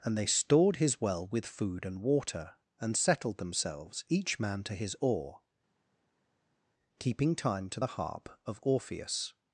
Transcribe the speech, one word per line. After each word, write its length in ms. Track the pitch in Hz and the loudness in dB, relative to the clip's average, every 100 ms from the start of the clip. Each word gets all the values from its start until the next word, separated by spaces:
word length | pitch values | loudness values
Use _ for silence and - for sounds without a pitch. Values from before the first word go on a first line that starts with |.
And 140 | 120 107 | 0 0
they 80 | |
stored 520 | 101 - - 147 190 147 | 2 0 6 6 6 4
his 220 | 151 - | 0 2
well 280 | 107 87 92 | 0 0 -2
with 180 | 113 | -2
food 400 | - - 104 90 | -4 -2 -2 -2
and 160 | 95 95 | -6 -4
water, 540 | 113 143 - 87 78 - _ _ | 2 2 2 -8 -10 -16 _ _
and 180 | 113 113 | -2 2
settled 400 | - 165 120 101 | 2 2 0 -4
themselves 680 | 90 87 90 73 80 - - | -4 -4 -4 -6 -10 -12 0
each 300 | 180 185 - | 0 0 -2
man 240 | 104 98 | -2 -4
to 100 | 101 | -6
his 240 | 98 104 - | -6 -6 0
oar, 420 | 135 95 69 - _ _ _ _ _ _ _ _ _ _ _ _ _ _ _ _ | 0 0 -4 -12 _ _ _ _ _ _ _ _ _ _ _ _ _ _ _ _
keeping 380 | 127 113 147 170 | -2 2 2 2
time 320 | 131 98 92 | 0 0 -4
to 100 | - | -2
the 100 | 127 | -2
harp 500 | - 82 76 - - - | -2 -4 -4 -14 -12 -10
of 140 | 104 | -2
Orpheus. 720 | 139 131 - 87 - - - _ _ | 2 2 0 -8 -6 -6 -6 _ _